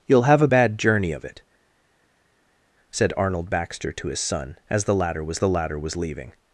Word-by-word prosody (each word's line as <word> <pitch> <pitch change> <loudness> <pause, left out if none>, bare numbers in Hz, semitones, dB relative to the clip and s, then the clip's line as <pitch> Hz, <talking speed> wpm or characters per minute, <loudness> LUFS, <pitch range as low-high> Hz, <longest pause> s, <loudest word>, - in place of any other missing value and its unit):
"You'll 130 -3 +6
have 150 +2 +6
a 150 - +7
bad 125 -5 +4
journey 105 -6 +2
of 75 -5 -9
it," - - -15 1.5
said - - +1
Arnold 95 -3 -2
Baxter 85 -3 -4
to - - -8
his - - -4
son - - -4
as 105 -1 0
the 105 -1 +1
latter 85 -4 -2
was 80 +3 -6
the 100 - +1
latter 80 -4 -2
was 80 +3 -7
leaving. 80 -4 -8
95 Hz, 195 wpm, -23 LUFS, 80-110 Hz, 1.5 s, a